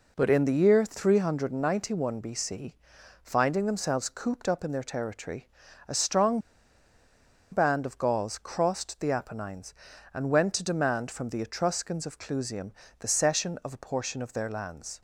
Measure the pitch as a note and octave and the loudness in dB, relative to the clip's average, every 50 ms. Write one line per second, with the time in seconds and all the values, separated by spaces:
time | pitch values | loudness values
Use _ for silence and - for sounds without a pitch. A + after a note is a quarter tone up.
0 | _ _ _ - C#3 B2 C#3 C#3+ C#3+ C3+ C3 C#3+ F3 G3+ G#3 A3 A3 G#3 - - | _ _ _ 0 4 4 6 6 6 4 4 6 6 8 8 6 4 2 -6 0
1 | - F#3+ G3+ G#3 F#3 E3 D#3 C#3 C#3 C3 B2+ C3 C#3 D3+ F#3 G#3 - - A3 F3+ | 4 4 4 6 4 2 0 -2 -2 -2 -2 0 0 0 0 -2 -2 -4 -2 -2
2 | C#3 A#2+ A2+ A2+ G#2 A2+ A#2+ - - - F#2 F#2+ C#3+ - _ _ _ _ - - | -2 -2 -2 -4 -8 -8 -6 -6 -6 -6 -6 -8 -10 -12 _ _ _ _ -20 -20
3 | - - - _ _ - - B2 B2+ C#3 D#3 G3 G3+ G#3+ G#3+ G3 - D#3+ C3+ C3 | -20 -20 -20 _ _ 0 2 4 4 4 2 0 0 0 -2 -2 0 0 0 0
4 | - - _ - - A#3+ A#3+ - - F#3+ F3+ - - D#3 C#3 C3+ B2 - - B2 | -2 -6 _ -4 -4 -4 -4 0 0 0 0 0 -2 -4 -4 -4 -4 -4 -4 -4
5 | A#2 A2 G2+ - - - E2+ B2 - _ _ _ - - - - - - C3+ - | -4 -4 -6 -8 -10 -10 -10 -10 -10 _ _ _ -20 -20 -20 -20 -10 -6 -2 -2
6 | - - - F#3+ G3+ A3 A#3 A3+ - _ _ _ _ _ _ _ _ _ _ _ | -2 2 4 4 4 4 2 0 -4 _ _ _ _ _ _ _ _ _ _ _
7 | _ _ _ _ _ _ _ _ _ _ F#3+ F#3+ E3 D3 C#3+ C#3+ C3+ B2+ - _ | _ _ _ _ _ _ _ _ _ _ 2 4 4 4 4 2 -2 -6 -4 _
8 | - B2 A#2+ A2 G2+ A2 - - _ - - - E3+ F3 F#3 - - - - _ | 2 2 2 2 0 -4 -6 -10 _ -8 0 2 2 2 2 -2 -8 -10 -8 _
9 | - D3 C3+ B2 - - A2+ A2 G#2 G2 F#2+ F#2 F#2+ - - - - - - - | 0 0 0 0 -2 -6 -8 -8 -8 -8 -10 -12 -14 -16 -20 -20 -20 -20 -20 -20
10 | - - - - C3+ C#3 C#3+ D3+ E3+ G3 - - F3+ F3 F3 D#3+ D3 C3+ A#2+ A#2 | -20 -12 -8 -4 -2 4 4 4 4 4 0 -2 -2 -2 0 2 2 2 2 0
11 | A#2+ B2 - - B2+ A#2 A#2+ A2+ A2 - - - E3+ F3 F3 - - - F3 E3 | -4 -6 -8 -8 -6 -4 -2 -4 -4 -4 -2 0 0 0 0 -2 -6 -6 -6 -6
12 | - D3+ - _ - - D3 C3+ B2+ A#2+ A2+ G2+ F#2 G#2 - - - - - _ | -6 -8 -10 _ -8 -4 -4 -4 -2 -4 -6 -6 -8 -8 -12 -16 -20 -20 -18 _
13 | - - - - D#3+ D3+ D#3 - - F3+ F3 - - C3+ C3 - - - C#3 B2+ | -4 -2 0 2 2 2 2 0 -2 -4 -8 -8 -10 -12 -12 -12 -8 -4 -4 -4
14 | B2 - - C3+ B2 A#2+ - A2+ A2 A2 G#2+ G#2+ G#2 F2+ E2+ D2+ - - - - | -4 -4 -6 -6 -8 -4 -4 -4 -4 -4 -4 -6 -8 -8 -10 -12 -14 -14 -14 -14